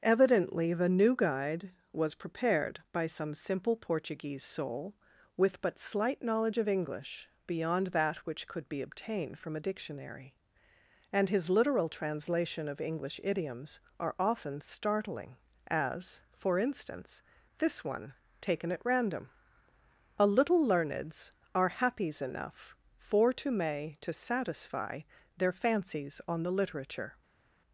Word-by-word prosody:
Evidently 225 -8 +6
the 175 0 +3
"New 200 +7 +7
Guide" 165 - 0 0.2
was 155 -1 +1
prepared 200 +5 0
by 170 -1 0
some 155 -2 -4
simple 190 +7 0
Portuguese 155 -7 -4
soul 155 - -4 0.4
with 185 0 +3
but 185 -3 -1
slight 225 +6 -1
knowledge 225 -1 +1
of 225 -2 +2
English 175 -9 -2 0.2
beyond 175 +2 +1
that 155 -2 +2
which 160 -2 -7
could 165 - -8
be 145 -3 -4
obtained 195 +4 -5
from 155 -1 -7
a - - -4
dictionary, 145 -7 -8 0.8
and 195 0 +4
his 185 -3 +1
literal 225 - +5
translation 155 +2 -2
of 145 -1 -6
English 155 -2 -4
idioms 155 -9 -3 0.2
are 165 -2 -2
often 185 -8 0
startling, 210 - -3 0.3
as, 175 +1 -1
for 185 -2 +1
instance, 255 +8 -3 0.4
this 320 0 0
one, - - -6 0.3
taken 175 -2 -1
at 180 - -3
random: 250 -4 +2 0.9
"A 205 - +8
little 290 - +6
learneds 165 - 0 0.2
are 185 0 +5
happies 195 - 0
enough 130 -2 -7 0.2
for 225 +5 +5
to 280 - -3
may 155 - -2
to 170 - -4
satisfy 245 +8 -3 0.3
their 185 0 +3
fancies 180 -8 -1
on 170 -1 -1
the 180 +1 -1
literature." 185 -8 -3
180 Hz, 130 wpm, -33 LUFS, 155-210 Hz, 0.9 s, A